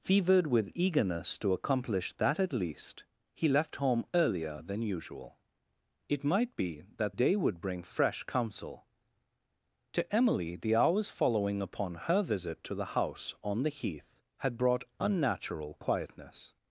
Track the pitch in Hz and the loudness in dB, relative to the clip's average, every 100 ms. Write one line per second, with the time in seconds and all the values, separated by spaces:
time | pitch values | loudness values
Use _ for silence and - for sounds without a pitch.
0 | - 202 180 185 160 117 98 - 185 156 | 4 2 6 4 6 2 2 0 2 2
1 | 98 85 92 - 101 92 - 131 123 98 | 2 0 -4 -2 0 0 2 0 0 -2
2 | - - 113 165 190 120 87 76 - - | -2 -2 0 0 -2 0 -2 -4 -12 -12
3 | - _ _ - 156 139 160 - 139 117 | -18 _ _ -2 2 2 0 -2 0 0
4 | - 170 147 90 80 76 80 104 113 90 | 0 0 2 0 -4 -6 -6 -4 -2 -4
5 | - 69 62 _ _ _ _ _ _ _ | -6 -12 -12 _ _ _ _ _ _ _
6 | _ 143 139 190 240 - 90 76 92 - | _ -2 0 0 0 -2 -4 -4 -14 -4
7 | 104 98 131 208 131 87 95 90 - - | -4 2 2 4 0 0 -4 -4 -6 0
8 | 131 - - 127 113 - 78 - _ _ | 0 0 -4 -2 -2 -6 -10 -10 _ _
9 | _ _ _ _ _ _ _ _ _ - | _ _ _ _ _ _ _ _ _ -4
10 | - 214 254 117 85 87 110 110 139 190 | 0 2 2 2 -2 -4 2 4 4 2
11 | 208 - 143 110 101 101 98 - 95 85 | -2 0 2 4 2 0 -2 -4 -4 -4
12 | - 196 165 101 85 80 - 98 98 127 | 0 0 2 -2 -2 -6 -6 -6 -2 0
13 | 85 69 - - 104 101 147 - 104 76 | -2 -4 -10 -6 -4 -2 -2 -2 -6 -6
14 | _ _ _ _ 135 120 127 123 - _ | _ _ _ _ -4 2 2 2 -4 _
15 | 208 196 135 92 - 82 76 - - 101 | 0 2 2 0 -4 -6 -6 -6 -2 -2
16 | 78 - 76 - - _ _ | -2 -10 -18 -18 -20 _ _